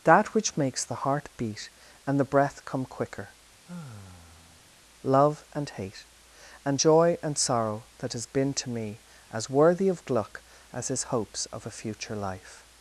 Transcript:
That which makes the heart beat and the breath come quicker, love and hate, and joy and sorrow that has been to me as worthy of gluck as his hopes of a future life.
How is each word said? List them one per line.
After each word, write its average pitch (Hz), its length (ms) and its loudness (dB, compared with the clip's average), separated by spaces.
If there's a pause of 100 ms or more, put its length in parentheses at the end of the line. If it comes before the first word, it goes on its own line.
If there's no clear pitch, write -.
That 180 300 6
which - 240 0
makes 135 260 -2
the - 220 -6
heart 139 320 -2
beat 107 320 -8 (380)
and 139 120 0
the 135 60 4
breath 139 400 2
come 131 200 -4
quicker, - 500 -10 (1700)
love 139 520 4
and 147 160 -6
hate, - 360 -10 (600)
and 139 160 0
joy 165 440 6
and 147 140 -4
sorrow 113 500 0 (120)
that - 160 -8
has 117 120 -8
been 135 280 0
to - 160 -6
me 113 320 -8 (280)
as 110 200 -6
worthy 175 400 4
of 175 160 -6
gluck 117 360 -2 (300)
as 123 160 -8
his - 240 -4
hopes 113 360 -4
of 110 200 -12
a 113 40 -10
future - 440 -10
life. 98 500 -10 (160)